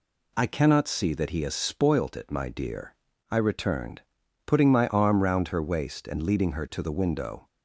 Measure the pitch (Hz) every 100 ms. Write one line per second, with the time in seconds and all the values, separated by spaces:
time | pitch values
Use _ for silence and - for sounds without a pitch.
0 | _ _ _ - 120 - 151 147 - -
1 | 90 73 76 85 71 - - - 143 147
2 | 71 - - 73 64 60 64 50 - _
3 | _ _ _ 113 107 - 104 71 58 -
4 | _ _ _ _ - 147 139 127 120 104
5 | 104 101 95 92 87 90 78 85 69 -
6 | - - 82 104 90 78 73 - 80 78
7 | 92 69 60 53 _ _